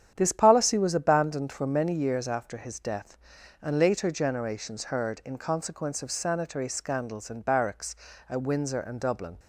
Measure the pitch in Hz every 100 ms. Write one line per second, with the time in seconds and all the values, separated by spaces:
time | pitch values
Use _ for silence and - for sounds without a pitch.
0 | _ - 185 - 220 240 233 220 190 165
1 | 147 151 151 151 139 - 135 143 165 165
2 | 135 127 123 117 - 117 123 - - 104
3 | - - - - - _ 156 147 170 202
4 | 190 156 143 127 113 107 - 107 - 127
5 | 113 110 - 131 - 160 - 165 151 143
6 | 131 - 175 170 165 143 127 - - 135
7 | 120 107 - 113 110 131 110 - - -
8 | - - - 127 131 143 139 131 - 120
9 | 131 120 87 95